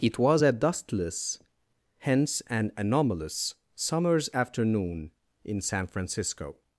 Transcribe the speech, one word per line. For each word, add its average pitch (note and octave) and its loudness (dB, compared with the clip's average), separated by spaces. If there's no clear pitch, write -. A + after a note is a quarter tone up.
It A#2 0
was C#3+ 6
a C#3 6
dustless, A2 -2
hence C#3+ 0
an A2 0
anomalous, G#2 0
summer's E3 0
afternoon G#2 0
in G2+ -4
San F#2+ -4
Francisco. F2+ -6